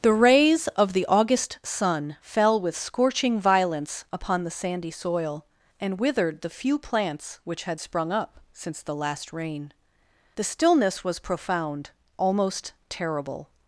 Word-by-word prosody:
The 225 -2 +7
rays 280 +8 +7
of 200 -1 +2
the 185 -1 +2
August 225 +6 +3
sun 155 -7 -2
fell 220 0 +3
with 170 -5 -3
scorching 250 - +1
violence 185 -7 +2
upon 185 -1 -2
the 170 - -5
sandy 180 -1 -5
soil, 160 -3 -4 0.3
and 195 -1 -4
withered 220 - 0
the 170 - -6
few 270 - -1
plants 200 - -4
which 170 -1 -7
had 165 -4 -6
sprung 170 +2 -4
up 220 0 -3
since 165 -3 -9
the 150 - -7
last 145 +1 -5
rain. 150 -3 -8 0.6
The 215 - -3
stillness 290 - +3
was 180 -2 -3
profound, 165 -5 -4 0.3
almost 190 +1 0
terrible. 150 -6 -6
185 Hz, 145 wpm, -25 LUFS, 160-215 Hz, 0.6 s, The